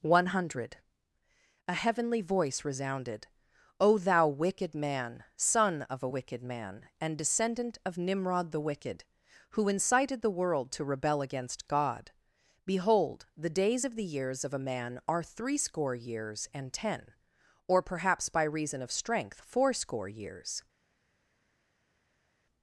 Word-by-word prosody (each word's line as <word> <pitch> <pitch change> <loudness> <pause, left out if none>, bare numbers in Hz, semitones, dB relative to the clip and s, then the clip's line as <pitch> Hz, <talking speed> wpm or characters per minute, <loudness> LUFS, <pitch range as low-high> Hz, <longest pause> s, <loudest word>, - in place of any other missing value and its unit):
(One 175 +3 +7
hundred) 170 -10 -2 0.9
A 180 - 0
heavenly 235 +3 +1
voice 180 -7 +1
resounded: 135 -5 -5 0.5
"O 210 +3 +8
thou 175 -5 +6
wicked 175 +4 -1
man, 140 -5 -3
son 210 -9 +5
of 130 -1 -6
a 130 - -1
wicked 130 -2 -5
man, 115 -5 -10
and 160 -1 -3
descendant 230 +9 +1
of 185 -1 -5
Nimrod 180 -2 0
the 155 - -1
wicked, 150 -1 -5 0.4
who 215 -2 +1
incited 250 +6 +4
the 225 - +3
world 175 - 0
to 150 - -4
rebel 145 +1 +1
against 130 -2 -5
God! 145 0 0 0.5
Behold, 195 +3 +3
the 170 +2 -3
days 215 - +3
of 260 -4 -3
the 220 -2 -3
years 135 -5 -3
of 145 - -5
a 135 -1 -4
man 125 -1 -4
are 170 +2 +2
threescore 220 - -1
years 110 -3 -6
and 135 -3 -10
ten, 215 -1 -4 0.5
or 185 0 +6
perhaps 180 -1 +1
by 160 - +2
reason 150 -3 -2
of 125 - -6
strength 230 -1 -1
fourscore 250 - 0
years. 105 -1 -7
160 Hz, 135 wpm, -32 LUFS, 135-195 Hz, 0.9 s, O